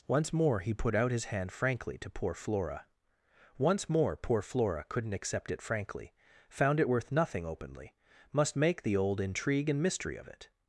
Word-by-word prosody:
Once 155 +2 +2
more 155 -8 +4
he 110 +5 -2
put 115 +1 -1
out 120 +4 +4
his 120 -1 -1
hand 95 -4 -4
frankly 130 +1 -1
to - - -11
poor - - -4
Flora; - - -4 0.7
once 195 -2 +2
more 160 -1 +3
poor 115 -4 0
Flora 90 - -1
couldn't 115 -4 -3
accept 95 - -4
it - - -5
frankly, 110 -3 -5 0.4
found 140 +2 +3
it 155 - +4
worth 125 +1 +1
nothing 140 - +1
openly, 70 -5 -11 0.4
must 150 +1 +2
make 160 +5 +3
the 105 -3 +1
old 100 +1 +1
intrigue 140 +10 0
and 145 0 +1
mystery 185 +1 0
of - - -14
it. - - -18
120 Hz, 185 wpm, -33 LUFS, 100-150 Hz, 0.7 s, more